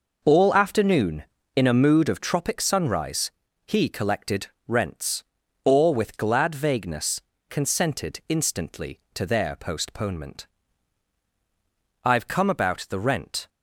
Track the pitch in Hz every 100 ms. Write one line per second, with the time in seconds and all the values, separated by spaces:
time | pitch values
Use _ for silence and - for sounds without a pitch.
0 | _ _ 156 156 196 196 202 - 196 170
1 | 92 78 - _ _ - 131 120 143 156
2 | 147 92 - 175 - - - 196 156 90
3 | 71 73 - _ _ _ - 214 143 -
4 | 101 101 - 98 - _ - 117 95 -
5 | - - _ _ _ _ - 135 165 127
6 | 104 - 107 120 165 147 151 127 90 76
7 | - - _ _ _ - 143 - 170 -
8 | 80 - _ 160 - - 82 - 71 67
9 | _ - 92 110 85 71 - 78 - -
10 | 104 87 71 - - _ _ _ _ _
11 | _ _ _ _ _ _ _ _ _ _
12 | 131 120 - - 196 165 95 90 - 98
13 | 117 113 - - - _